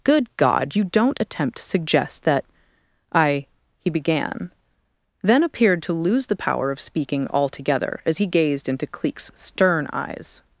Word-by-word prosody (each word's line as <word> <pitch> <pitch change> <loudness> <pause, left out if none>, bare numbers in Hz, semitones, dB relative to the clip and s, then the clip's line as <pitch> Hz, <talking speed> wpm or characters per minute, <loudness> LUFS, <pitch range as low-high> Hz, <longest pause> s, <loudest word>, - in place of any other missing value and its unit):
"Good 285 -4 +3
God, 135 +2 +2
you 210 - +3
don't 220 +8 +2
attempt - - -3
to - - -7
suggest 165 -5 0
that - - +2 0.7
I" 145 -4 +3 0.3
he 180 - -1
began, 155 - -2 0.7
then 235 - +5
appeared 220 - +3
to 175 - -2
lose 190 +11 0
the 210 - 0
power 140 -7 -1
of 140 - -7
speaking 140 -3 -3
altogether 140 -1 -1
as 160 - +1
he 205 - +2
gazed 155 -6 +1
into 130 0 -3
Cleek's - - -5
stern 170 -6 +1
eyes. - - -7
165 Hz, 155 wpm, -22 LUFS, 140-205 Hz, 0.7 s, then